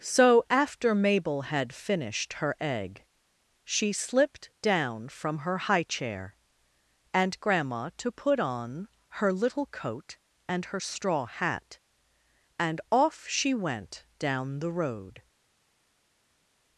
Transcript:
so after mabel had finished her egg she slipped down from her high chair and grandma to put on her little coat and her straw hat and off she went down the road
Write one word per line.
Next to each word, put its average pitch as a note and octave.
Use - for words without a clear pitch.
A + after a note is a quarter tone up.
so A#3+
after B3+
mabel G3
had C3
finished C#3
her D3
egg G#2
she -
slipped -
down C3
from D#3
her F3
high F3+
chair G2+
and F#3+
grandma C#3
to A#3+
put C#4+
on C3
her G3+
little B3
coat -
and F3+
her F#3+
straw D#3+
hat -
and D#3+
off C#4+
she -
went C3+
down C3+
the E3+
road B2